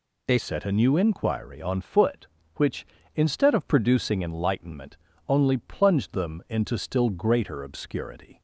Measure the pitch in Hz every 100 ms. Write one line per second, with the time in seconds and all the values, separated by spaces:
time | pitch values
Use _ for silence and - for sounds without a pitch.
0 | _ _ - 123 - 80 101 101 123 151
1 | 220 - 92 62 57 69 85 95 - 202
2 | 196 - - _ _ - 147 - - _
3 | _ - 156 - 285 240 - 139 110 127
4 | - 98 85 82 90 98 87 73 69 -
5 | _ _ - 143 135 131 - - 202 165
6 | - 101 82 82 - 113 107 113 - 127
7 | 120 90 110 120 107 71 69 - - 87
8 | 62 60 - -